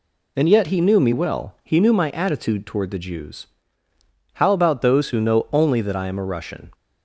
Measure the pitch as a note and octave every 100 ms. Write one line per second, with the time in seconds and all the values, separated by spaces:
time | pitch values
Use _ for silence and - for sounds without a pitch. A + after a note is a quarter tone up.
0 | _ _ _ - D#3+ G#3 E3 F#3 F3+ G#3+
1 | B2 A#2+ E3+ C#2+ - _ _ D#3+ G#3+ G#3+
2 | D#3 - F#3+ D3 - G#2 - G#2 F#2+ G2
3 | F#2 E2+ D2+ - - _ _ _ _ _
4 | _ _ _ - E3+ F#3+ E3+ C3+ B2 C#3
5 | C#3+ A#2 A2 A2+ - D3 D#3+ A#2+ G2+ F#2+
6 | F#2+ F#2+ F#2+ E2+ - - F2 _ _ _